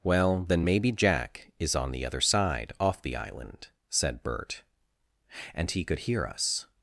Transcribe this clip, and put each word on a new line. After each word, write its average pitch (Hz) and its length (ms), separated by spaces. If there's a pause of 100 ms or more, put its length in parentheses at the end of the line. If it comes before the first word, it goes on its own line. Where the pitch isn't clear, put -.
"Well, 92 400
then 87 220
maybe 101 280
Jack 92 680
is 80 160
on 65 160
the 64 140
other 62 160
side 85 580
off 95 220
the - 140
island," - 520 (220)
said 62 340
Bert. - 400 (920)
"And 87 160
he 92 140
could - 160
hear 113 260
us." - 420 (160)